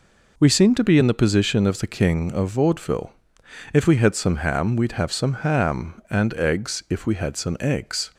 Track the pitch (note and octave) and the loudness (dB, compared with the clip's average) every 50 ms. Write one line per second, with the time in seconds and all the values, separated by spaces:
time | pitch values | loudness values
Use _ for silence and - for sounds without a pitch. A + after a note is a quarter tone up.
0 | _ _ _ _ _ _ _ _ D3+ C#3+ - - F#3 A3 B3 - A#3 G3+ E3+ D3 | _ _ _ _ _ _ _ _ 4 4 6 6 4 4 4 2 2 4 4 4
1 | C3+ B2 A2+ - A#2+ G#2+ G2+ G2+ G2 - - A2 G2 G2 F#2+ - - - - - | 4 4 2 2 0 2 2 2 0 2 0 0 0 0 0 -2 -8 -10 -2 0
2 | G#2 F2+ E2 E2 E2 E2+ D2 - F#2+ F#2 G#2 B2+ C#3 E3 E3 E3 - - B1+ - | 2 2 2 0 -2 -4 -4 -4 -4 -4 -2 -2 0 0 -2 -4 -4 -6 -6 -6
3 | - - _ _ _ _ _ _ _ - - - - - - D3 - E3+ D#3+ A#2 | -6 -12 _ _ _ _ _ _ _ -20 -20 -20 -16 0 0 2 4 4 4 4
4 | A#2 A2 - - - G2 E2+ D2+ F2+ D#2+ C#2 C#2 D#2+ A2 A#2+ A2+ A#2+ A#2 - - | 4 2 2 2 -2 -2 -2 0 -2 -2 -2 0 -2 0 0 0 -2 -2 -2 -4
5 | F2 D#2+ - - - C3+ C3 - - D3+ D3+ C#3 F#2+ D#2+ C#2+ B1 B1 E2 - - | -4 -4 -2 -2 -2 -2 -2 -2 -4 -2 0 0 0 0 -2 -4 -6 -10 -12 -18
6 | _ _ - G2+ G#2 A2+ - - E2 D#2 D#2+ F#2 A2 - - - - _ F#2 - | _ _ -2 0 0 0 -2 -2 0 0 0 -2 -4 -8 -10 -10 -6 _ -6 -4
7 | - A2+ G#2+ F2+ F#2+ D2 C#2 - - F2+ E2+ - - C#3+ C#3 D#2 - _ - - | -2 -4 -4 -2 -4 -6 -6 -6 -6 -6 -6 -4 -2 -4 -4 -4 -6 _ -8 -8
8 | - - _ | -8 -8 _